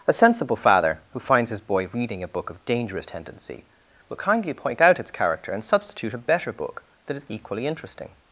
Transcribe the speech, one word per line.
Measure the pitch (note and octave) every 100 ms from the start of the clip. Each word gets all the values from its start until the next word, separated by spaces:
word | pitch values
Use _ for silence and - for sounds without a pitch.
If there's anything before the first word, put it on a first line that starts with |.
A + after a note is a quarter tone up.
| -
A |
sensible | C3+ A#3 A#3 C3
father | A2 A2+ F#2+ E2 D#2 _
who | B2+
finds | - B2+ A2+
his | G#2+
boy | - F#2+ F#2
reading | A#2+ A#2 G2
a | F2+
book | F2+ F2
of | F2
dangerous | - A#2+ A2+ F#2+
tendency, | - E2+ - - - C2 _ _ _ _ _
will | -
kindly | F#3+ A3+ F#3
point | C3+ - A#2+
out | E3+ F3
its | -
character | - F#2 D#2+ -
and | G2
substitute | - G2+ - - A2+
a | A#2+
better | A#2+ E3+ -
book | G#2 D2+ - _ _ -
that | C#3
is | -
equally | G#2 - G2+ C3+
interesting. | D#3+ - - - _ _